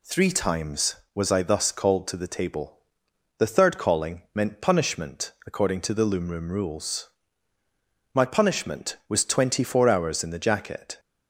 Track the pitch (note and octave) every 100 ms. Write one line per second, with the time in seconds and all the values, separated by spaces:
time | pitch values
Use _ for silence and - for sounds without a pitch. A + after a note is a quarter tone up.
0 | - - F#3+ F#3 F#2 E2 D2+ D2 - -
1 | _ - G2+ F#2+ F2+ G#2 - - G2+ F#2+
2 | F#2 F2+ F2+ - F2+ D2+ D2 _ _ _
3 | _ _ _ _ A2 - F#3 - - D#2+
4 | D#2+ F2 _ G#2 G#2 - - F3+ - -
5 | D2+ B1+ - _ - - G2 F#2 - G#2+
6 | A2 F#2 F2 E2+ E2 G2 F2+ D#2 - -
7 | - _ _ _ _ _ _ _ _ _
8 | _ C3 B2+ - G#3 - - C#2+ - -
9 | _ G#2 - - C3 - B2 B2+ B2 G2
10 | E2 D#2+ E2+ E2 A2+ G#2 - - - -
11 | _ _